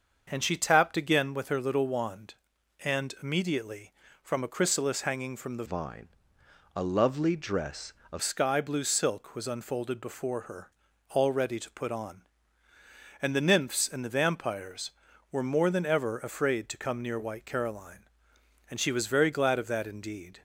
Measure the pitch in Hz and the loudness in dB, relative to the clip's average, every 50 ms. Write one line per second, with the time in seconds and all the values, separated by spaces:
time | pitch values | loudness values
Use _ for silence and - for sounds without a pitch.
0 | _ _ _ _ _ - 139 135 - 170 170 - - - 165 156 165 - - 165 | _ _ _ _ _ -8 -4 -2 0 0 0 0 4 6 8 8 8 6 0 -4
1 | 147 151 156 147 135 139 139 135 127 - 143 135 123 135 135 139 135 131 127 123 | 2 4 4 4 4 2 -2 -4 -2 -2 -2 0 0 2 2 2 2 2 2 0
2 | 117 107 95 101 110 - - _ _ _ _ _ _ _ _ _ - 147 139 135 | -2 -2 -6 -10 -16 -20 -20 _ _ _ _ _ _ _ _ _ -2 0 0 0
3 | 139 131 - - - 139 151 180 185 180 151 123 113 107 107 104 104 - _ _ | 0 -4 -8 -8 -4 0 0 0 2 2 0 -2 -2 -6 -12 -12 -14 -20 _ _
4 | - - - _ _ - 151 135 127 120 - - 180 - - - 139 139 131 - | -20 -20 -20 _ _ -2 -2 -2 -2 -6 0 0 2 2 2 2 2 0 0 0
5 | - 143 131 131 131 131 127 117 - 131 123 117 117 - 90 87 80 65 57 55 | 0 -2 -2 -2 -6 -8 -8 -8 -8 -8 -6 -6 -6 -4 -4 -4 -4 -6 -10 -14
6 | 58 - _ _ _ _ _ _ - - - - _ _ _ 90 92 90 92 101 | -18 -20 _ _ _ _ _ _ -20 -20 -20 -20 _ _ _ -4 -2 0 4 4
7 | 113 131 135 143 156 165 175 160 - - 101 92 78 71 69 - - - - _ | 4 4 4 2 2 2 0 0 -2 -2 -2 0 -2 -2 -8 -10 -14 -14 -16 _
8 | - - - 85 - - - - 143 131 135 147 147 139 143 147 139 - - - | -18 -12 -6 -4 -4 -4 0 2 2 2 2 0 0 0 -4 -2 0 0 0 2
9 | - 135 104 98 - - - 123 110 127 120 120 - - 135 123 120 120 127 117 | 2 2 0 -2 -12 -12 -10 -8 -6 -6 -6 -6 -6 -4 -4 -4 -2 -4 -4 -6
10 | - 117 - - - 127 123 117 - - 101 90 90 _ _ _ _ _ _ _ | -6 -12 -8 -6 -4 -4 -4 -4 -6 -8 -14 -14 -14 _ _ _ _ _ _ _
11 | _ _ - 135 135 139 131 135 131 120 120 113 - - _ - 135 117 117 113 | _ _ 2 4 4 4 4 2 0 0 -2 -6 -6 -10 _ -6 -4 -4 -4 -4
12 | 110 98 92 92 90 _ _ _ _ _ _ _ _ _ - - - - - - | -6 -8 -12 -16 _ _ _ _ _ _ _ _ _ _ -20 -20 -20 -20 -20 -20
13 | - - - - - 139 139 139 143 170 202 175 139 123 - - - - - 131 | -20 -20 -6 -4 -2 2 2 4 6 6 6 6 4 0 -2 -2 -2 -2 -2 -6
14 | 123 117 110 135 151 165 165 - - 123 104 98 92 95 92 92 - - _ _ | -6 -2 2 2 4 2 2 2 -2 -4 -4 -4 -8 -10 -10 -10 -12 -12 _ _
15 | _ _ - - _ _ - 135 127 131 139 151 170 180 180 185 170 151 156 156 | _ _ -20 -20 _ _ -4 -2 -2 2 2 4 4 4 2 2 2 2 2 2
16 | 131 113 110 - - 120 - - 147 139 131 113 107 - - - - 135 123 120 | 2 0 -4 -4 -6 -8 -2 2 2 2 2 2 -2 -6 -12 -4 -2 -2 -2 -2
17 | 120 120 117 117 107 113 110 110 _ - - 127 120 113 107 101 95 87 92 98 | -2 -4 -4 -4 -4 -6 -6 -8 _ -4 -2 0 0 0 -4 -8 -14 -18 -20 -20
18 | - _ _ _ _ _ _ _ _ _ _ _ _ - 127 117 - 147 123 120 | -20 _ _ _ _ _ _ _ _ _ _ _ _ -12 -6 -2 0 2 2 0
19 | 113 113 135 139 156 160 147 143 139 131 131 120 113 - 120 113 107 107 104 104 | 0 4 4 4 4 4 4 2 4 4 4 2 0 -2 -2 -2 -2 -6 -8 -8
20 | 101 107 104 101 85 90 92 - | -8 -8 -8 -8 -12 -16 -18 -20